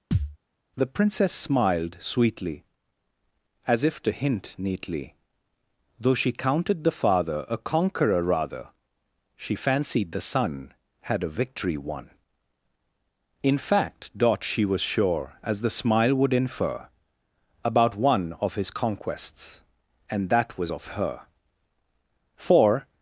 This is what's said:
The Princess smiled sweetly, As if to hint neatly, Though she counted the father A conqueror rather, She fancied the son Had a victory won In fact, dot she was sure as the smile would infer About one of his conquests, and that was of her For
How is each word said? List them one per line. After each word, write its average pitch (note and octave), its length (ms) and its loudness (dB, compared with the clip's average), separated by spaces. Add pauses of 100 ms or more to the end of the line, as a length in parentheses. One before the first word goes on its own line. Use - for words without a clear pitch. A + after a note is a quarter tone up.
(760)
The C3 100 2
Princess G3+ 460 2
smiled F#2 680 0
sweetly, G2+ 640 0 (1000)
As A#2+ 180 2
if D#3+ 180 0
to A2 100 0
hint - 460 -4
neatly, F2+ 560 -6 (840)
Though B2 160 2
she B2 160 0
counted D#3+ 500 -2
the D#3+ 100 2
father E2+ 560 0
A A#2 80 -4
conqueror D3+ 640 0
rather, D#2 460 -2 (680)
She - 180 -6
fancied C3 600 -2
the F#2+ 100 -4
son D2 520 -2 (280)
Had F2+ 220 -2
a E2 40 -4
victory D#2+ 480 -4
won C#2+ 360 -10 (1300)
In C#3 160 2
fact, - 580 -2
dot G#2+ 280 2
she - 200 -2
was F#2+ 180 0
sure E2+ 600 0
as G#2 200 -4
the A2+ 100 0
smile A2+ 420 2
would C3 200 2
infer G2+ 520 -2 (760)
About A#2 320 2
one G2+ 440 0
of G2+ 140 -2
his G2 160 -4
conquests, - 920 -6 (440)
and G2 220 -2
that A#2 280 2
was E2+ 140 -4
of - 280 -8
her D#2+ 240 -4 (1160)
For C3 520 6 (140)